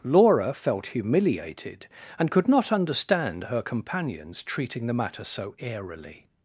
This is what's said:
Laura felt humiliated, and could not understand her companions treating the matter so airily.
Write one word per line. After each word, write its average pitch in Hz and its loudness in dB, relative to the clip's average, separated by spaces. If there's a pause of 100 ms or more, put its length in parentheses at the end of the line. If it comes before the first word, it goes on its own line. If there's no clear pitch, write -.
Laura 143 6
felt 107 -2
humiliated, 104 -2 (300)
and 160 2
could 185 4
not 262 4
understand 156 0
her 117 -2
companions 107 -6
treating 120 -6
the 120 0
matter 113 -4
so - -8
airily. 87 -12 (200)